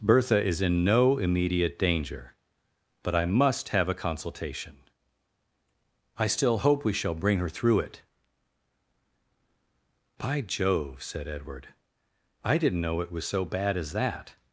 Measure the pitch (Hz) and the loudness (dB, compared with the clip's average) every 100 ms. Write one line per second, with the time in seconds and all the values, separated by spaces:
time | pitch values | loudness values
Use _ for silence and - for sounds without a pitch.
0 | 107 127 120 104 101 82 92 87 90 117 | 6 4 4 2 2 0 2 2 4 4
1 | 127 139 90 90 90 87 85 - 90 82 | 4 2 0 2 2 0 0 0 0 0
2 | 69 69 - _ _ _ _ _ _ _ | -2 -10 -12 _ _ _ _ _ _ _
3 | 90 85 85 107 139 123 - 101 87 90 | -2 0 2 2 2 0 -2 0 0 0
4 | 87 78 85 - 76 71 - 67 _ _ | -4 -4 -8 -8 -8 -8 -14 -18 _ _
5 | _ _ _ _ _ _ _ _ _ _ | _ _ _ _ _ _ _ _ _ _
6 | _ - 107 - 127 113 147 143 113 98 | _ -4 -2 0 2 2 2 2 0 -2
7 | 95 82 101 98 87 - 120 104 80 - | -2 0 2 2 0 0 2 2 0 -10
8 | _ _ _ _ _ _ _ _ _ _ | _ _ _ _ _ _ _ _ _ _
9 | _ _ _ _ _ _ _ _ _ _ | _ _ _ _ _ _ _ _ _ _
10 | _ _ 120 147 104 - 95 87 71 65 | _ _ -4 -4 -4 -2 0 0 -2 -10
11 | - 80 73 73 69 67 - _ _ _ | -10 -8 -6 -8 -8 -12 -14 _ _ _
12 | _ _ _ _ 107 156 156 90 82 82 | _ _ _ _ -2 2 2 0 0 -2
13 | 87 85 - 98 87 92 101 90 76 92 | -2 -6 -4 -4 -2 -2 0 -2 -4 -4
14 | 123 - - - _ | -4 -6 -14 -20 _